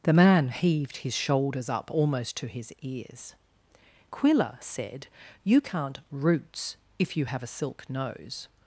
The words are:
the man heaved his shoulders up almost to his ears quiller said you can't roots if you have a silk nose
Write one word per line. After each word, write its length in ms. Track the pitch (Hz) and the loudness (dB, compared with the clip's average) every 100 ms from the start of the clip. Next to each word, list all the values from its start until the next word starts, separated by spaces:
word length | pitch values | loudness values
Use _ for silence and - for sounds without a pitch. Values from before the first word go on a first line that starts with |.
the 100 | - | 6
man 360 | 160 185 185 131 | 8 8 6 2
heaved 480 | - 175 156 139 - | 0 2 2 -2 -6
his 180 | 135 | -6
shoulders 540 | - - 139 139 131 117 | -4 0 2 2 -4 -4
up 220 | 117 - | -6 -2
almost 460 | 160 151 131 117 - | 0 2 0 -4 -8
to 100 | 120 | -8
his 260 | 123 110 - | -10 -12 -12
ears 540 | 131 127 - 120 - _ _ _ _ _ _ _ _ | -10 -10 -12 -16 -20 _ _ _ _ _ _ _ _
quiller 480 | - 277 311 117 123 | 0 4 4 2 -4
said 480 | - - 107 139 - - - - | -12 -10 -10 -10 -16 -20 -20 -8
you 160 | 190 262 | 4 4
can't 400 | - 175 139 135 _ | 4 -4 -4 -8 _
roots 680 | 139 156 170 - - - - _ _ | 0 2 2 0 -12 -12 -12 _ _
if 180 | 185 160 | -2 0
you 80 | |
have 180 | 123 131 | -2 -4
a 60 | 123 | -8
silk 400 | - 139 - - | -6 -6 -8 -10
nose 580 | 135 131 - 78 - - _ | -6 -6 -8 -12 -14 -14 _